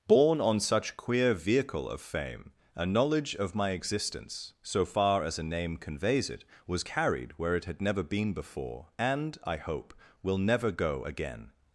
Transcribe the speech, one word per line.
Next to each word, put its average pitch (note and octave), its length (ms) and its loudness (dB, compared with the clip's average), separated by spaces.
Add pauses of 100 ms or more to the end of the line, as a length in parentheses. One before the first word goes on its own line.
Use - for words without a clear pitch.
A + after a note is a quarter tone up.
Borne D3 340 8
on G#2+ 180 4
such - 380 0
queer B2 360 2
vehicle F2+ 560 0
of A1 120 -6
fame, B1+ 500 -8 (240)
a E2+ 100 -2
knowledge C#3 500 2
of G2 200 -2
my G2+ 160 0
existence, - 920 -6
so F#2+ 240 0
far G2+ 380 2
as D#2+ 140 -4
a E2 60 -6
name E2+ 340 -4
conveys G2 520 -2
it, - 140 -12 (240)
was F2 160 -2
carried F2+ 560 -2
where E2+ 200 0
it - 80 -2
had E2 160 -10
never G2 220 0
been G2+ 300 -2
before, C#2 540 -8 (120)
and, C#3+ 460 -2
I E2 120 -2
hope, - 380 -6 (280)
will F#2+ 160 0
never A2 320 2
go D2+ 340 -2
again. B1+ 500 -8 (240)